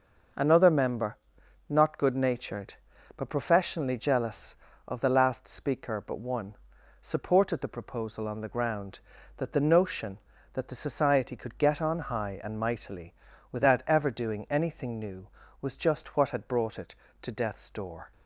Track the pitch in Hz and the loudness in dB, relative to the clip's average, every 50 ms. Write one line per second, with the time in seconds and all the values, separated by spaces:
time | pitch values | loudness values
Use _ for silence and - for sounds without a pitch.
0 | _ _ _ _ _ _ _ - 139 151 160 170 185 180 160 147 131 127 123 113 | _ _ _ _ _ _ _ -2 4 6 6 8 8 8 6 6 2 2 0 -2
1 | 113 107 - _ _ _ _ - _ _ - _ _ _ 147 151 151 151 - - | -2 -4 -4 _ _ _ _ -20 _ _ -20 _ _ _ 4 4 4 4 4 0
2 | 143 135 123 131 131 131 123 - - - 113 104 95 - - _ _ _ _ - | 0 0 2 2 0 0 0 -2 -6 -8 -6 -8 -8 -12 -16 _ _ _ _ -20
3 | - - - - 139 - - 139 - - 170 185 175 - - 175 143 127 131 117 | -20 -20 -10 -10 -8 -4 -4 -4 4 4 4 4 4 2 -2 -2 -2 -2 -2 -2
4 | - 143 135 123 117 110 101 - - - - _ - - - _ _ - 127 120 | 2 2 2 2 2 0 -4 -4 -4 -6 -8 _ -20 -20 -20 _ _ -8 -4 0
5 | - 127 131 131 131 131 123 - _ - - - _ 147 131 - - - 110 104 | 0 4 4 6 4 4 2 -2 _ -4 -4 -2 _ -2 -2 -2 -4 -6 -6 -6
6 | - - - - 117 123 127 117 98 98 107 - - - - _ - - - _ | -4 -6 -8 -6 -4 -6 -4 -4 -6 -8 -12 -18 -20 -20 -20 _ -20 -20 -20 _
7 | - - - 151 - - 180 190 202 - 175 139 - 113 - 120 104 - - 120 | -6 -4 -4 -4 0 4 4 4 4 4 -2 -4 -4 -6 -8 -10 -10 -8 -6 -6
8 | 113 107 - - 110 107 107 110 107 101 - 120 120 117 110 104 101 98 - - | -6 -6 -6 -6 -4 -4 -4 -6 -8 -6 -2 -2 -2 0 -2 -4 -6 -10 -12 -14
9 | _ - - - - - - - 135 - - 143 143 151 165 175 190 - - - | _ -20 -20 -20 -20 -20 -8 -8 -8 -2 0 2 4 6 6 6 4 2 -4 -6
10 | - 101 98 - _ _ _ _ _ _ _ 131 127 - 127 - - 147 - - | -6 -8 -10 -12 _ _ _ _ _ _ _ -8 -6 -4 -6 -4 -2 0 0 2
11 | 156 143 143 139 120 - 123 - - 120 - - 143 147 151 - 165 156 165 170 | 4 4 4 4 2 -2 -10 -10 -10 -12 -2 2 2 2 4 2 -2 -2 -2 -4
12 | 139 - 123 110 104 101 98 - - 107 110 107 110 117 120 113 - - 101 87 | -4 -4 -4 -4 -4 -4 -8 -8 -8 -8 -6 -2 -2 -2 -2 -4 -6 -10 -10 -12
13 | 85 85 _ _ - - - - _ _ - 120 127 139 127 123 - - 156 156 | -12 -14 _ _ -20 -20 -20 -20 _ _ -4 2 4 4 4 4 4 2 2 2
14 | 143 139 113 - 120 110 107 104 - _ - 147 165 165 - - - 123 117 110 | 2 0 -2 -2 -4 -4 -4 -6 -4 _ -2 0 0 -2 -6 -8 -10 -8 -8 -6
15 | 107 101 92 92 98 - _ - - - - _ - 135 - - - 165 151 - | -8 -8 -10 -12 -14 -18 _ -20 -20 -20 -16 _ -6 -6 -6 0 0 0 0 0
16 | - - - 147 139 - - 117 - _ 127 120 113 110 - - 90 - - _ | -4 -2 0 0 0 0 0 -8 -6 _ -2 0 0 -2 -6 -10 -12 -12 -16 _
17 | - _ _ _ - - 107 - 120 - - - - - _ 110 98 90 82 80 | -20 _ _ _ -10 -8 -4 -2 -4 -4 -2 -6 -8 -6 _ -8 -8 -8 -10 -14
18 | 82 - _ _ _ | -16 -18 _ _ _